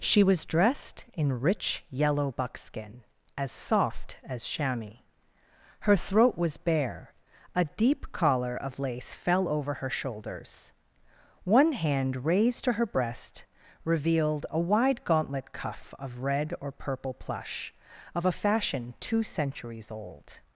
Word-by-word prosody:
She 205 - +7
was 190 -4 +3
dressed 205 - +2
in 140 -8 0
rich 185 +10 +1
yellow 145 +1 +1
buckskin, 115 -2 -6 0.3
as 140 -3 -2
soft - - 0
as 120 -2 -4
chamois. 125 -5 -2 0.8
Her 205 -1 +6
throat 220 +6 +4
was 170 -3 +1
bare. 155 -6 -1 0.4
A 180 -1 +3
deep 230 - +1
collar 125 -6 +2
of 135 -1 -7
lace 125 -3 -3
fell 180 +1 +1
over 145 -2 -1
her 130 -2 -5
shoulders. 110 -7 -5 0.7
One 275 - +6
hand, 135 - -1
raised 210 +9 +3
to 250 - +3
her 235 +1 +1
breast, 125 - -3 0.4
revealed 160 -2 +1
a 160 - -1
wide 225 +9 +3
gauntlet 155 -5 0
cuff - - -8
of 130 -2 -9
red 145 +5 0
or 140 0 -6
purple 135 -1 -5
plush, - - -6 0.4
of 175 +1 -1
a 185 - +5
fashion 170 - 0
two 225 0 +1
centuries 125 - -4
old. 105 -9 -12
150 Hz, 135 wpm, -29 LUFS, 130-185 Hz, 0.8 s, She